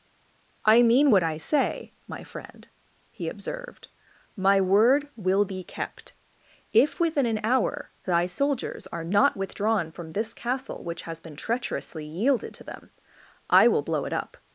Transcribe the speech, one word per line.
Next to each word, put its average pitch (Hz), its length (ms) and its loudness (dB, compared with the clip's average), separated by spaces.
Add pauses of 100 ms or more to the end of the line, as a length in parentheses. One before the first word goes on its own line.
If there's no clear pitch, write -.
(640)
"I 226 180 6
mean 254 300 6
what 190 140 4
I 160 140 -4
say, 208 560 -2 (120)
my - 160 -8
friend," - 460 -12 (420)
he 165 200 -6
observed; - 580 -8 (480)
"my 196 240 4
word 226 560 4
will 196 300 0
be 185 180 -6
kept. - 520 -10 (580)
If 269 260 4
within 320 240 2
an 226 200 0
hour 220 480 0 (140)
thy 175 200 2
soldiers 277 600 -2
are 165 180 -6
not 202 320 2
withdrawn 196 560 -2
from 160 180 -8
this 208 240 -4
castle - 480 -6
which 170 200 -6
has 165 180 -8
been 151 160 -12
treacherously 156 720 -4
yielded 196 500 -2
to - 100 -10
them, - 280 -12 (580)
I 196 180 6
will 170 140 4
blow 156 240 -2
it 147 80 -4
up. - 240 -6 (160)